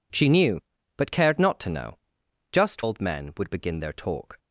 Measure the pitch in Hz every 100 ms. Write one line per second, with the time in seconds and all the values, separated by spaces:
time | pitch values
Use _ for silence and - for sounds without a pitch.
0 | _ - 143 170 156 85 _ _ _ -
1 | 139 - 156 151 190 - - 76 57 -
2 | _ _ _ _ _ 175 208 - 113 107
3 | 95 73 71 - 98 90 87 82 78 -
4 | - 73 - - _